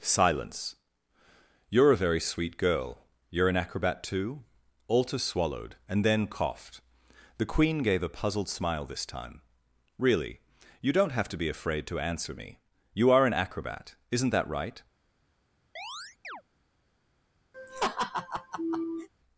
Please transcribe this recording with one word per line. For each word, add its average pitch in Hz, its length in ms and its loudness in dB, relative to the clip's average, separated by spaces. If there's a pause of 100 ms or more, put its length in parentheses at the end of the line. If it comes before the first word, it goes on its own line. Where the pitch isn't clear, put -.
Silence. 76 720 2 (920)
"You're 135 220 8
a 95 120 4
very 85 160 4
sweet 85 380 -4
girl. 69 480 0 (240)
You're 90 200 2
an 92 80 2
acrobat 90 440 -2
too?" 110 420 -6 (440)
Alter 127 320 2
swallowed, 67 560 -4 (120)
and 98 160 2
then 107 220 4
coughed. - 560 -6 (560)
The 113 80 0
Queen 156 380 2
gave 95 180 2
a 85 140 -4
puzzled 101 340 -2
smile 80 380 -4
this 67 180 -8
time. 64 380 -12 (560)
"Really, 98 400 2 (420)
you 131 100 0
don't 170 240 2
have 110 140 0
to 92 80 -6
be 80 120 -2
afraid 78 360 -4
to 82 140 -4
answer 85 340 -4
me. 53 240 -14 (380)
You 120 160 6
are 131 160 8
an 110 60 2
acrobat, 73 600 -6 (160)
isn't 120 220 0
that 101 160 2
right?" 76 340 -6 (4000)